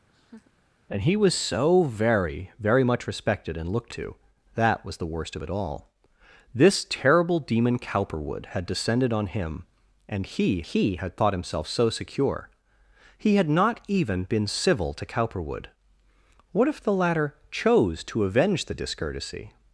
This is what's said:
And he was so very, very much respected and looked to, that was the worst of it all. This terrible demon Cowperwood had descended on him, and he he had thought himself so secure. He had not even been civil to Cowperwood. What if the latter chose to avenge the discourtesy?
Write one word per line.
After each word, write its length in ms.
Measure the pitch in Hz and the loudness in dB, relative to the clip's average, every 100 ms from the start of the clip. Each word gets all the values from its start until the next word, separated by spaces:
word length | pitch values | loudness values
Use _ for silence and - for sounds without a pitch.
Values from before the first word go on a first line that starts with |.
| _ _ _ 220 _ _ _ _ _ | _ _ _ -20 _ _ _ _ _
And 120 | - | -2
he 140 | 113 208 | 0 4
was 180 | 196 | 2
so 500 | - - 107 151 180 | 2 -4 0 4 4
very, 680 | 156 107 113 110 85 78 92 - | 2 0 2 2 0 -6 -12 -4
very 260 | 104 127 | 2 4
much 220 | 123 120 - | 4 0 -4
respected 500 | - - 104 - 80 | -6 -2 -2 -4 -8
and 160 | 82 | -4
looked 220 | 95 - | -6 -6
to, 260 | - - - _ _ _ | -10 -10 -12 _ _ _
that 300 | - 113 101 | 0 2 2
was 140 | 90 - | -6 -8
the 80 | 85 | -6
worst 280 | 82 76 | -6 -6
of 80 | - | -8
it 100 | 80 | -6
all. 380 | 95 87 71 - _ _ _ - - _ | -4 -4 -8 -14 _ _ _ -20 -20 _
This 320 | 110 175 - - | 6 6 6 -6
terrible 500 | - 131 165 170 170 | 0 4 4 4 -2
demon 400 | 139 113 120 120 | 2 2 2 0
Cowperwood 680 | - 101 101 80 73 - - | -2 -2 -2 -4 -6 -8 -6
had 200 | 98 87 | -8 -4
descended 460 | 92 - 120 131 | -4 0 0 2
on 140 | 110 104 | 0 -2
him, 380 | 110 82 78 - _ _ _ - | -4 -6 -8 -14 _ _ _ -8
and 180 | 101 95 | -6 -4
he 360 | - 202 92 | -2 0 0
he 340 | 78 214 143 85 | -2 0 0 -2
had 200 | 90 - | -8 0
thought 180 | 107 | 0
himself 340 | 92 85 82 78 | 0 -4 -6 -4
so 200 | - 113 | 0 0
secure. 600 | - - - 135 80 - _ _ _ _ _ - _ | 0 -8 -2 -2 -2 -10 _ _ _ _ _ -20 _
He 200 | 214 202 | 2 2
had 120 | 160 | 4
not 320 | 156 214 226 - | 2 2 0 -2
even 360 | 196 117 92 | 0 0 -2
been 220 | 92 110 104 | 0 -2 0
civil 460 | - - 139 76 | 0 0 2 -2
to 120 | 73 104 | -6 -6
Cowperwood. 640 | - 117 95 76 65 - _ _ _ _ _ _ _ _ | -4 -4 -4 -8 -8 -12 _ _ _ _ _ _ _ _
What 160 | 180 269 | 0 0
if 120 | 294 | 0
the 120 | 233 | -2
latter 440 | 190 175 160 147 _ _ | 2 2 0 -2 _ _
chose 540 | - 226 233 101 80 | 0 4 4 4 -2
to 200 | - 117 | -6 -2
avenge 420 | 98 104 185 175 - | 2 4 4 0 -4
the 80 | |
discourtesy? 800 | 82 65 - 78 67 - - 55 _ _ | -8 -8 -6 -6 -8 -10 -12 -14 _ _